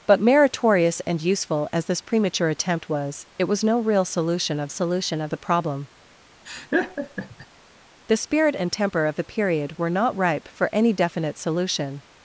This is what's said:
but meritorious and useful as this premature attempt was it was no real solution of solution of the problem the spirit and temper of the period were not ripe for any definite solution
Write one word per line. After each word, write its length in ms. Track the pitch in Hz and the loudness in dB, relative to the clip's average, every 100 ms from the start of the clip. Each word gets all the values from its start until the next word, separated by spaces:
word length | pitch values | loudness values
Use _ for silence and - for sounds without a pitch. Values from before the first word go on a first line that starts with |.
but 140 | - 196 | 4 4
meritorious 800 | 220 285 277 - 233 196 170 - | 6 6 6 4 4 4 4 2
and 200 | - 170 | -2 -2
useful 480 | 160 196 - 151 147 | 0 -2 0 -2 0
as 140 | 170 | -2
this 160 | 160 175 | -2 -4
premature 480 | - 226 196 - 165 | 0 0 0 0 0
attempt 400 | 156 - 165 - | 0 -2 -4 -2
was 380 | 147 143 143 - - | -4 -4 -8 -12 -4
it 80 | |
was 180 | 180 202 | 0 2
no 160 | 214 240 | 2 0
real 260 | 220 202 | 2 2
solution 540 | 180 180 160 175 - 147 | 2 0 0 -2 -2 -4
of 100 | 143 | -4
solution 520 | - 175 180 - 156 | -4 -2 -2 -2 -4
of 100 | 156 | -4
the 80 | 160 | -6
problem 520 | - 175 165 139 139 - - - - - - - - 339 - - - - - - - - - - - - - | -2 -2 0 -6 -10 -16 -20 -20 -20 -20 -18 -16 -4 -2 -2 -8 -10 -12 -14 -18 -20 -20 -20 -20 -20 -20 -2
the 100 | 226 | -2
spirit 380 | - 302 311 269 | 0 2 2 0
and 160 | 175 | -6
temper 340 | - 202 170 151 | -2 -2 0 0
of 100 | 151 | -2
the 80 | |
period 540 | 165 - 202 160 143 160 | -6 -2 0 0 -2 -4
were 120 | 170 | -2
not 260 | 180 247 190 | 0 0 0
ripe 320 | 180 147 - | 0 -2 -6
for 220 | - 180 | -4 -2
any 220 | 214 233 | 2 2
definite 440 | 196 170 - 156 - | 2 0 0 -6 -4
solution 680 | 170 160 180 - 139 139 - - | -4 -2 -2 -4 -6 -8 -16 -20